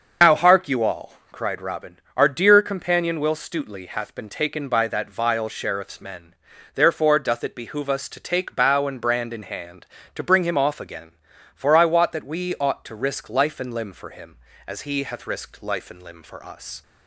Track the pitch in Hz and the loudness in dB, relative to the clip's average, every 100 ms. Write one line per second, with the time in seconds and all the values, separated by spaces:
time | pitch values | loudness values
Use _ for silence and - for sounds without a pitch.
0 | _ _ 170 151 180 185 - 127 110 82 | _ _ 4 6 6 6 4 0 0 -2
1 | - - _ - 110 95 92 87 92 87 | -10 -20 _ -6 -6 -4 -8 -8 -10 -20
2 | _ - 143 135 196 208 208 190 - 175 | _ 2 2 4 6 6 6 -6 0 0
3 | 170 165 151 156 - 165 120 98 90 - | 0 0 -2 -2 -6 -8 -8 -12 -8 -8
4 | 107 - 107 - 151 156 139 117 113 107 | -6 -10 -12 -6 -4 -4 0 0 2 -2
5 | 104 101 117 113 110 - 107 101 98 - | -4 -2 0 0 -4 -4 -4 -4 -6 -14
6 | 101 92 85 _ _ - - - 156 - | -14 -14 -18 _ _ -20 -12 2 2 4
7 | 156 151 123 120 131 - 117 147 139 135 | 2 4 2 -2 -4 -8 -8 -6 -2 -4
8 | - - - 180 180 - 127 139 143 135 | -4 -14 -4 -4 -4 0 2 2 0 -2
9 | 120 120 120 113 98 98 87 90 - - | -2 -2 -4 -8 -8 -10 -10 -18 -20 -20
10 | - - 135 185 170 160 143 - 92 82 | -14 -10 2 2 4 0 0 -2 -12 -12
11 | 82 _ _ - - _ 139 156 170 170 | -14 _ _ -20 -20 _ 4 6 6 4
12 | 170 156 139 165 180 170 139 - - 107 | 2 -2 -6 -6 -4 -2 -2 -2 -8 -4
13 | 131 131 - 120 151 - 127 117 107 90 | -4 -4 -2 0 0 -2 -6 -4 -6 -10
14 | 87 - 82 80 - - - 101 147 143 | -16 -14 -18 -20 -20 -20 -12 -10 -4 -4
15 | 135 120 - 98 - - 104 98 - 90 | -4 -8 -6 -6 -8 -12 -4 -4 -6 -16
16 | 87 85 - 95 90 82 - - _ _ | -16 -16 -16 -14 -14 -14 -14 -16 _ _